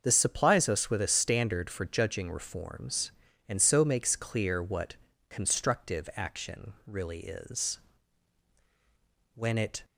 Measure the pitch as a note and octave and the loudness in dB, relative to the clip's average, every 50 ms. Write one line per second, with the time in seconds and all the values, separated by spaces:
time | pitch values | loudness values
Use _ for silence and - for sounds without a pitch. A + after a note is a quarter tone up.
0 | _ B2+ - - - C3+ - - - D#3+ G#3 F#3 - - G#2 - - - A#2 G2+ | _ 4 4 4 4 2 2 4 6 6 8 6 6 4 2 0 0 0 0 0
1 | G2+ - - - - - A#2+ A#2 A#2+ A2 F#2 F2 F2 - - - G2 F2+ - - | 2 2 2 2 4 4 2 2 2 0 0 -2 -4 -6 -6 -6 -6 -2 0 0
2 | A2+ A2 - G#2 F#2 E2+ E2 - - - - F2+ E2+ E2+ - - - C3 - - | 0 2 0 -4 -6 -4 -6 -8 -10 -8 -10 -10 -8 -8 -10 -10 -8 -6 -4 -4
3 | - - _ _ _ _ _ _ _ - G#2 G2 - - - D3 D#3 D3+ C3+ B2 | -4 -4 _ _ _ _ _ _ _ -6 2 4 4 6 6 6 6 4 2 0
4 | - - - - - - - A#2 G2+ F#2 F2+ F2+ F2 F#2+ G2 E2+ E2+ - - - | 0 -2 -2 -2 -4 -4 -2 -2 0 0 0 -2 -2 -2 -4 -4 -4 -6 -10 -20
5 | - _ _ _ _ _ - - F#2 - - - - C3+ B2 - - - F2 D#2 | -20 _ _ _ _ _ -6 -4 0 0 0 2 2 0 -2 -2 -4 -6 -6 -6
6 | D#2 - - - F#2+ - _ - - - - - - G#2 G2+ - _ A2 G#2 G2 | -6 -8 -6 -6 -6 -6 _ -10 -10 -10 -12 -12 -14 -16 -16 -16 _ -8 -6 -6
7 | F#2 E2 E2+ E2 - F2+ F2 - - - - - - - - - _ _ _ _ | -6 -4 -6 -10 -10 -10 -10 -12 -12 -10 -6 -4 -4 -4 -4 -8 _ _ _ _
8 | _ _ _ _ _ _ _ _ _ _ _ _ _ _ _ _ _ _ _ _ | _ _ _ _ _ _ _ _ _ _ _ _ _ _ _ _ _ _ _ _
9 | _ _ _ _ _ _ _ A#2 A2+ A2+ A2+ A2+ A2 - - - - _ _ | _ _ _ _ _ _ _ -4 -2 0 2 2 0 -2 -4 -10 -14 _ _